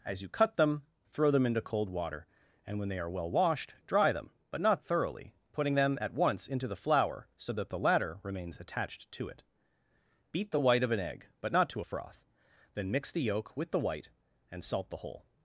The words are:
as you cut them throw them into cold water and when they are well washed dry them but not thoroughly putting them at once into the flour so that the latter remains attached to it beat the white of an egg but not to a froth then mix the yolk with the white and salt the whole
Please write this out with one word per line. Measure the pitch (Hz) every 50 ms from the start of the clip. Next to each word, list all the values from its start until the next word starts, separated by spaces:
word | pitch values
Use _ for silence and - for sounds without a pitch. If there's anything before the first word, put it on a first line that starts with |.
| _
as | 101 101 92
you | 95 92
cut | - - 220 220 _
them | - 156 151 147 147 - _ _ _ _ _
throw | - - 156 147
them | 139 139 127
into | 120 117 113
cold | 107 - - 107 107 95
water | 90 87 85 80 78 76 80 _ _ _ _ _ _ _ _
and | 101 104 104
when | 101 98
they | 95 90
are | 85 85
well | 90 92 82 85
washed | 98 156 190 170 156 127 - - - - _
dry | - 185 202 202 143
them | 98 73 50 - _ _ _ _
but | - -
not | 185 220 196 131 _
thoroughly | - 170 170 123 80 62 50 - - _ _ _ _
putting | _ - 147 143
them | 139 139 139 139 139 -
at | 104 98
once | - 131 175 147 110 - -
into | - 135 127 131
the | 110 101
flour | - - 156 151 139 113 85 65 50 - _ _
so | _ - -
that | 113 107 98 -
the | - 87
latter | 104 160 185 151 101 80 85 101
remains | - 98 98 92 87 85 82 -
attached | 92 - - 120 104 - - - - _
to | - - 113
it | - - - _ _ _ _ _ _ _ _ _ _ _ _ _ _ _ _ _ _
beat | - 170 208 -
the | - 143
white | 139 127 123 123
of | 127 113
an | 117 104
egg | 90 78 64 - - _ _ _
but | - 107
not | 123 180 175 -
to | - -
a |
froth | 85 - - 78 - - - _ _ _ _ _ _ _ _ _ _ _ _
then | 107 98 98
mix | 110 143 143 -
the | - 180
yolk | 135 107 101 107 107 - -
with | 139 170 -
the | - 170
white | 117 92 78 76 - - _ _ _ _ _ _ _ _
and | - 90 -
salt | - - 98 92 _
the | 85 -
whole | - 76 53 - _ _ _ _